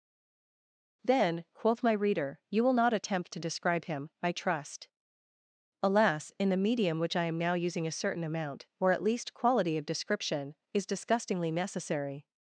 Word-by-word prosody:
Then 170 -10 +3
(quoth 230 +2 +1
my 230 -2 +5
reader) 205 -9 0
you 215 +3 +3
will 260 +1 +5
not 240 -1 +5
attempt 190 -3 -1
to 180 - -8
describe 170 +1 -1
him, 150 -3 -6
I 175 0 0
trust., 165 -5 -4 0.9
Alas, 195 -5 +4
in 195 0 +2
the 185 - +3
medium 195 -5 +2
which 170 +3 0
I 175 - +2
am 165 0 -2
now 170 +1 +1
using 175 -1 -1
a - - -3
certain 170 +1 -2
amount 155 -3 -5
or 185 0 +5
at 180 - +2
least 220 +5 -1
quality 200 -10 +2
of 150 - -4
description 155 -3 -2 0.2
is 205 -3 +1
disgustingly 200 -4 -1
necessary. 160 -6 -4
175 Hz, 165 wpm, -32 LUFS, 160-205 Hz, 0.9 s, my